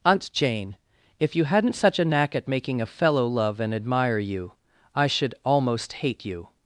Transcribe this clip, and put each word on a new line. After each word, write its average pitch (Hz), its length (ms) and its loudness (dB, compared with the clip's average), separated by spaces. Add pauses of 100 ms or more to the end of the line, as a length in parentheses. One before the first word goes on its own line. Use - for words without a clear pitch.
Aunt - 280 2
Jane, 107 460 -2 (420)
if 156 160 0
you 165 80 4
hadn't 208 300 2
such - 260 2
a 175 60 2
knack 147 300 2
at 135 120 -4
making 131 340 -2
a 110 40 0
fellow 147 420 2
love 110 320 0
and 110 140 -2
admire 123 440 -2
you, 98 360 -6 (420)
I 143 120 2
should 135 360 -2
almost 127 500 0
hate - 320 -6
you." 90 240 -10 (160)